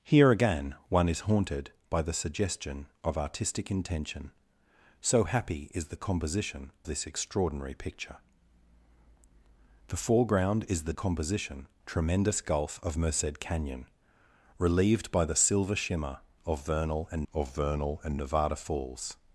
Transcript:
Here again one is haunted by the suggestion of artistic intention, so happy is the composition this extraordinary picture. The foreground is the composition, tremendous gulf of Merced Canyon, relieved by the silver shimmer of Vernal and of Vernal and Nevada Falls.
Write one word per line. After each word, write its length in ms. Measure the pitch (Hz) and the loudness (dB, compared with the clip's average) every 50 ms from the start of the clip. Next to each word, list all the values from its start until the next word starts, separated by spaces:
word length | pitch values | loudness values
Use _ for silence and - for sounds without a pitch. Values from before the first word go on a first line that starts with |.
| _ | _
Here 280 | - 156 147 143 131 | 6 8 10 10 10
again 440 | 117 92 120 107 85 71 71 69 69 - - _ | 8 6 4 2 2 0 -2 -6 -8 -12 -4 _
one 180 | 92 87 87 | 4 6 6
is 140 | 85 80 - | 6 2 0
haunted 500 | - 101 107 104 98 - 73 69 69 - _ _ _ _ | 2 4 4 4 4 0 -2 -6 -6 -10 _ _ _ _
by 120 | 82 82 | -2 0
the 120 | 78 82 78 | 0 0 -4
suggestion 760 | - - 80 76 - 104 90 - - - 78 69 69 71 - _ _ - | -4 -4 -4 -2 -2 -2 -2 -2 -6 -8 -8 -8 -8 -10 -14 _ _ -4
of 140 | 80 78 | -2 -2
artistic 540 | 78 73 73 - - 104 - - - 98 - | -2 -4 -4 -4 -4 -4 -4 -4 -4 -4 -2
intention, 600 | 101 95 90 - 90 78 73 - - 71 71 71 _ _ _ _ _ _ _ _ _ _ _ - _ _ | -2 -4 -2 -2 -4 -4 -4 -6 -8 -12 -12 -14 _ _ _ _ _ _ _ _ _ _ _ -20 _ _
so 240 | - - - 117 104 | -2 2 2 4 2
happy 480 | - - 120 - - 87 73 73 - - | 2 0 -2 -2 -2 -6 -6 -8 -8 -6
is 140 | 92 78 | -6 -6
the 80 | - - | -6 -10
composition 760 | - - - 92 87 85 76 80 - - - - 71 69 69 _ _ _ | -8 -4 -2 0 0 0 0 -2 -2 -4 -4 -8 -12 -14 -14 _ _ _
this 220 | - 73 - - | -8 -6 -6 -8
extraordinary 680 | - - - - - - 104 92 80 71 71 69 67 65 | -8 -8 -8 -8 -4 -2 -2 0 0 -2 -6 -8 -8 -10
picture. 420 | _ - 95 - - - - - - _ _ _ _ _ _ _ _ _ _ - _ _ _ _ _ _ - - _ - _ _ _ _ _ _ _ _ _ - _ - | _ -10 -10 -10 -10 -16 -16 -16 -20 _ _ _ _ _ _ _ _ _ _ -20 _ _ _ _ _ _ -20 -20 _ -20 _ _ _ _ _ _ _ _ _ -20 _ -10
The 100 | - - | -8 -8
foreground 680 | - - - 117 117 123 110 107 95 92 95 104 110 104 - | -6 2 4 4 4 4 4 4 4 4 4 2 0 0 0
is 160 | 95 82 76 | -2 -2 -2
the 80 | 80 | -4
composition, 760 | 78 - - 95 87 80 78 78 101 104 - - 76 69 67 - _ _ _ | -6 -2 -2 -2 -2 -2 -2 -2 -2 -4 -4 -8 -12 -14 -14 -18 _ _ _
tremendous 560 | - - 87 80 80 90 95 101 104 - - | -4 -2 0 0 2 2 2 2 0 0 -2
gulf 380 | - - 80 73 76 - - - - | -2 0 0 0 0 -4 -8 -6 -6
of 140 | 87 73 | -4 -2
Merced 440 | 80 82 80 78 - - 76 73 - | 0 0 0 0 -2 -4 -4 -6 -8
Canyon, 460 | - - 87 80 76 71 65 64 62 _ _ _ _ _ _ _ _ _ _ _ _ _ _ _ | -6 -4 -4 -4 -4 -6 -8 -10 -14 _ _ _ _ _ _ _ _ _ _ _ _ _ _ _
relieved 520 | 90 85 85 92 95 104 113 110 - - | 2 4 4 6 6 4 4 2 0 -2
by 140 | - 92 82 | 0 0 2
the 100 | 78 78 | 2 2
silver 400 | - - - 101 101 98 92 104 | 2 2 2 2 2 2 0 -2
shimmer 440 | - - - 95 80 73 67 67 - - _ _ _ _ | -4 -2 -4 -4 -4 -4 -6 -8 -12 -16 _ _ _ _
of 200 | 85 80 73 71 | -4 -4 -2 -2
Vernal 440 | 76 78 78 80 78 78 78 78 - | -2 -2 0 0 -2 -2 -4 -4 -6
and 140 | - 80 73 _ | -6 -6 -6 _
of 220 | - 80 73 64 65 | -2 -4 -4 -2 -2
Vernal 460 | 76 73 73 76 73 73 73 73 - - | -2 -2 0 0 -2 -2 -4 -6 -6 -6
and 140 | 80 71 | -6 -4
Nevada 380 | 69 71 67 76 78 76 76 76 | -4 -4 -2 0 0 0 0 -2
Falls. 600 | - - - 80 71 65 64 64 - - - - _ _ _ | -6 -6 -6 -4 -4 -4 -8 -10 -12 -12 -14 -14 _ _ _